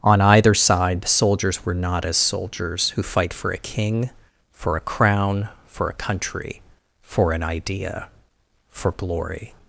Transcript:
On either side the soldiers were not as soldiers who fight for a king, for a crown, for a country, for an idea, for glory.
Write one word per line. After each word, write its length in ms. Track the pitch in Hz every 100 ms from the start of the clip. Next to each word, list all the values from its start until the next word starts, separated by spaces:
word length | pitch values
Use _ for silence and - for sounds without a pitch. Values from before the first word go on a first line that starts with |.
On 180 | 104 104
either 320 | 98 107 110
side 500 | 101 - 90 90 90
the 60 | -
soldiers 580 | - 104 101 98 - -
were 80 |
not 320 | 90 90 90 85
as 100 | 82
soldiers 760 | - 98 95 - 87 87 - -
who 80 |
fight 300 | - 98 90
for 180 | - 92
a 60 | 92
king, 520 | - - 107 113 127 - _ _ _
for 240 | _ - 80
a 80 | -
crown, 640 | - 110 101 98 101 107 - _
for 220 | - 85
a 100 | -
country, 640 | - 95 - - - - - _ _ _
for 280 | _ - 87
an 100 | 80
idea, 640 | 80 82 - 95 90 92 - - _ _ _ _ _
for 220 | - 92
glory. 640 | - 92 85 80 85 110 -